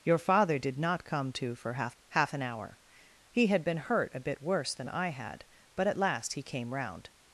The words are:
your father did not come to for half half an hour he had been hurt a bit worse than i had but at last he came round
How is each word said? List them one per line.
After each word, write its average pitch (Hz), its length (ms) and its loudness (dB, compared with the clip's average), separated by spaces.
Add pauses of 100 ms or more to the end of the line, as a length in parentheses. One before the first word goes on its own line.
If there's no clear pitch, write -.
your 165 140 6
father 185 400 4
did 131 220 -2
not 170 240 0
come 139 300 -2
to 120 200 -2
for 120 200 -6
half 123 220 -2 (140)
half - 240 4
an 143 80 -4
hour 117 380 -6 (520)
he 240 140 6
had 190 180 4
been 165 140 0
hurt 165 380 0
a 131 60 -6
bit 135 200 -4
worse 156 340 -2
than 127 140 -8
i 180 220 -4
had 127 340 -10 (320)
but 190 100 2
at 208 120 0
last 160 340 0
he 139 100 -6
came 120 300 -6
round 120 380 -6 (240)